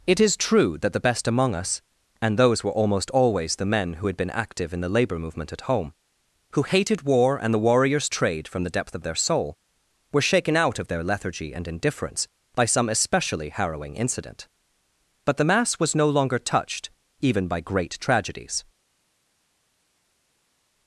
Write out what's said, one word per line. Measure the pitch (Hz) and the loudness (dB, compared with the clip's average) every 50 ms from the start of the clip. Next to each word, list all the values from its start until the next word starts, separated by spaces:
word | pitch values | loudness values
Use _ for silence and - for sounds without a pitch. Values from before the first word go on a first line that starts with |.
| _ | _
It | - 185 180 | 2 4 4
is | 214 208 - | 4 4 4
true | - - - 220 220 151 92 78 73 | -2 0 2 4 4 4 2 0 -2
that | - 104 - | -4 -2 -2
the | 107 | 2
best | - 123 120 - - | 0 0 0 2 0
among | 123 117 127 131 127 95 | 0 2 2 2 2 0
us, | 82 90 - - - _ _ _ _ _ _ _ _ | -4 -4 -6 -6 -6 _ _ _ _ _ _ _ _
and | 113 110 104 | 0 0 4
those | 101 123 123 113 - - | 6 6 4 4 2 -2
were | 101 - | -2 0
almost | 110 107 104 101 95 - - | 2 2 2 2 0 -2 0
always | - 135 127 120 104 90 80 80 - | 2 2 4 4 2 0 -2 -4 -4
the | - 98 | -2 0
men | 98 107 107 95 87 82 | 0 0 0 0 -2 -4
who | 78 104 | -4 -4
had | 101 90 | -4 -2
been | - 92 - | -2 -4 -4
active | - 113 110 - - - 90 76 | -2 -4 -6 -6 -6 -6 -6 -4
in | 85 87 | -4 -4
the | 90 | -4
labor | 90 98 117 123 - 95 82 | 0 0 0 0 0 -2 -6
movement | 80 80 - 85 78 - | -6 -8 -8 -8 -10 -8
at | - - - | -10 -10 -4
home, | - 131 110 85 - - _ _ _ _ _ _ _ _ _ _ _ | -2 -2 -2 -2 -6 -12 _ _ _ _ _ _ _ _ _ _ _
who | - 151 | -2 -2
hated | 139 - 185 190 202 - 220 180 139 | 0 2 2 2 2 2 -2 -2 2
war | 139 135 123 120 131 139 | 2 4 4 4 4 2
and | - - 113 113 | 0 0 0 2
the | 107 107 | 4 4
warrior's | 117 120 127 131 135 143 147 - | 4 4 4 4 2 0 0 -2
trade | - - - 131 104 85 78 78 | -4 -2 0 0 0 0 -2 -8
from | - - 95 90 | -6 -4 -4 -4
the | 87 | -2
depth | - 98 - - - | -2 -4 -4 -4 -10
of | 92 | -8
their | 82 82 80 | -6 -4 -2
soul, | - - - 180 135 87 73 76 _ _ _ _ _ _ _ _ _ _ _ - | -2 0 0 0 0 0 -4 -8 _ _ _ _ _ _ _ _ _ _ _ 0
were | 143 | 0
shaken | 139 - - 180 170 - 151 | 2 4 2 2 2 2 2
out | 165 165 143 - - | 2 2 2 0 -4
of | 92 | -6
their | - 90 82 82 | -4 -4 -4 -2
lethargy | 90 104 98 - 95 85 - 82 73 | -2 -2 -2 -4 -8 -8 -8 -10 -8
and | 65 87 87 | -8 -8 -8
indifference | 85 82 85 - 147 - - 95 73 - - - _ _ _ _ _ _ | -8 -6 -2 -2 -2 -2 -2 -8 -8 -6 -8 -8 _ _ _ _ _ _
by | - 123 | 0 0
some | 113 - 131 120 110 | 2 2 0 0 0
especially | 110 - - - - 190 - - 107 80 76 76 | 0 -2 0 0 0 -2 0 -2 -4 -6 -6 -8
harrowing | - - 98 87 78 76 73 73 71 | -4 -4 -4 -2 -4 -6 -10 -10 -4
incident, | - 117 127 - - 82 62 52 - - _ _ _ _ _ _ _ _ _ _ _ _ _ _ _ _ | -4 -2 -2 -2 -6 -8 -12 -16 -18 -20 _ _ _ _ _ _ _ _ _ _ _ _ _ _ _ _
but | - 135 | -2 0
the | - | 2
mass | 151 160 190 226 240 - - - | 2 4 4 2 2 0 0 -2
was | 170 151 - | -2 0 2
no | 156 151 151 | 2 2 4
longer | 143 143 135 127 127 | 4 2 2 2 0
touched | 117 _ - - 117 - - - - - - _ _ _ _ _ _ | -2 _ 0 0 0 -2 -2 -10 -10 -12 -16 _ _ _ _ _ _
even | - 131 107 101 92 | 0 2 2 2 0
by | 85 87 85 | 0 -2 -4
great | 85 - 95 95 85 - - - | -4 -2 -2 -2 0 -2 -8 -6
tragedies. | - - 127 110 92 - - - 60 - - - - _ _ _ _ _ _ _ _ _ _ _ _ _ _ _ _ _ _ _ _ _ _ _ _ _ _ _ _ _ _ _ _ _ _ _ _ _ _ _ _ _ _ _ _ | 0 0 0 0 0 -4 -10 -12 -12 -8 -8 -8 -8 _ _ _ _ _ _ _ _ _ _ _ _ _ _ _ _ _ _ _ _ _ _ _ _ _ _ _ _ _ _ _ _ _ _ _ _ _ _ _ _ _ _ _ _